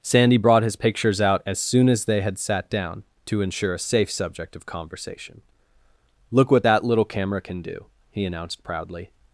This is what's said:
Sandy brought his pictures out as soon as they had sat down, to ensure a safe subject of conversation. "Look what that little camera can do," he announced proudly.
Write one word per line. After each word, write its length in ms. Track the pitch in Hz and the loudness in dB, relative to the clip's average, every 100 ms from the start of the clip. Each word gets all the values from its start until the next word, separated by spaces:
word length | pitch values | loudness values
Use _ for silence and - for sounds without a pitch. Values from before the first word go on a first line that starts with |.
Sandy 360 | - 123 123 123 | 2 4 6 6
brought 260 | 113 113 | 6 4
his 120 | 110 | 4
pictures 460 | - 113 101 113 98 | 0 -2 0 0 2
out 220 | 101 98 - | 2 2 -2
as 160 | 95 | -6
soon 280 | - 127 127 | 0 4 4
as 160 | 117 - | 2 0
they 160 | 104 | -2
had 160 | 101 95 | -2 -6
sat 320 | - 98 - | -4 -4 -4
down, 340 | 107 87 - - _ - | -6 -6 -10 -18 _ -6
to 160 | 107 | -2
ensure 340 | 95 - 101 90 | -2 -2 -4 -4
a 40 | |
safe 300 | - 113 98 | -2 0 0
subject 460 | - 90 - 82 82 | -4 -8 -8 -14 -14
of 100 | - | -14
conversation. 760 | 85 80 82 - - - - _ _ _ _ _ _ _ _ _ | -12 -12 -12 -14 -14 -18 -20 _ _ _ _ _ _ _ _ _
"Look 180 | 120 127 | 2 6
what 180 | 127 | 4
that 200 | 113 107 | 6 2
little 220 | 117 113 | 2 0
camera 360 | 107 101 95 98 | 0 -2 -4 -4
can 200 | - 90 | -6 -12
do," 240 | 82 - - _ _ | -10 -14 -16 _ _
he 140 | 107 | -6
announced 360 | 95 85 85 - | -6 -6 -10 -12
proudly. 500 | - - 90 85 85 _ _ | -10 -10 -8 -12 -16 _ _